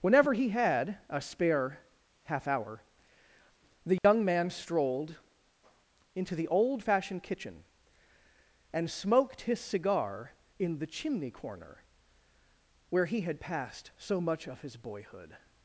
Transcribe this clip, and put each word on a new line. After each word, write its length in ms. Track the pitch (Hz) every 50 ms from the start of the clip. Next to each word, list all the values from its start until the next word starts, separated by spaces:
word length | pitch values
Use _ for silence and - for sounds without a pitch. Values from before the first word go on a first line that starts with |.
Whenever 320 | - 185 233 285 277 294 254
he 160 | 202 269 233
had 480 | 190 240 240 185 143 120 131 185 208 - - -
a 120 | - 185
spare 600 | - - - - 175 165 156 143 127 131 143 - - _ _ _ _ _ _ _ _
half 240 | - 160 135 -
hour, 340 | 143 139 127 107 101 110 110 - _ _ _ _ _ _ _ _ _ - - - _ _ _ _ _ _ _ _
the 100 | 165 185
young 300 | 180 - 202 214 226 214
man 240 | 185 175 175 170 180
strolled 680 | - - - - 170 165 143 131 127 135 156 156 156 - - _ _ _ _ _ _ _ _ - _ _ _ _ _ _ _ _ _
into 200 | 185 185 - 180
the 120 | 156 160
old 360 | - 170 190 226 254 277 233
fashioned 400 | - 233 202 190 - - 190 175
kitchen, 440 | - - 202 - - 107 85 78 - _ _ _ _ _ _ _ _ _ _ _ _ _ _ _ _ _ _ _ _ _ -
and 160 | 165 170
smoked 540 | 156 - - - 196 226 262 269 - - -
his 180 | - 226 240 -
cigar 760 | - - - 185 160 190 202 160 117 101 98 101 117 - - _ _ _ _ _
in 200 | 196 170 165 139
the 80 | 160
chimney 440 | 156 - - - 311 285 196 143 123
corner, 520 | - - - 123 101 87 80 71 73 - - _ _ _ _ _ _ _ _ _ _ _ _ _ _ _ _ _ _ _ _ _
where 160 | 175 180 180
he 160 | 151 202 226
had 180 | 170 175 156 -
passed 500 | - - 175 147 127 113 - - - - _ _
so 220 | - - 208 180
much 260 | 175 165 160 156 -
of 160 | - 131 -
his 140 | - 139 117
boyhood. 600 | 120 - 120 104 101 104 - - 95 87 78 - - _ _ _ _